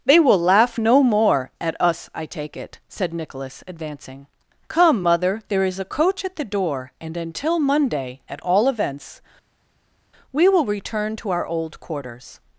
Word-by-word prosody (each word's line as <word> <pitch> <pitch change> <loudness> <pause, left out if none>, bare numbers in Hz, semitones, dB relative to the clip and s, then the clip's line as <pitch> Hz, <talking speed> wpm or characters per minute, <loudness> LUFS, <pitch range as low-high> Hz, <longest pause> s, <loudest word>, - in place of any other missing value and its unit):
'They 280 +6 +8
will 265 - +6
laugh 215 +7 +4
no 235 +5 +5
more 210 - +3
at 165 -1 -3
us, 170 -1 +1
I 160 - -6
take 150 -1 -9
it,' - - -11
said 180 -5 -4
Nicholas, 135 -5 -8
advancing. 150 -5 -11 0.4
'Come, 320 - +4
mother, 180 +5 +1
there 195 -2 +1
is 190 0 -2
a 190 - -6
coach 380 +6 0
at 375 - -7
the 300 - -4
door, 165 - -3
and 160 +1 -9
until 225 - -2
Monday, 255 - 0
at 145 - -10
all 195 +8 +3
events, 205 - -4 1.1
we 325 +7 +4
will 365 -7 +4
return 210 +1 -3
to 210 -3 -5
our 175 - -1
old 165 -1 -5
quarters. 125 -6 -10
185 Hz, 165 wpm, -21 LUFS, 160-245 Hz, 1.1 s, They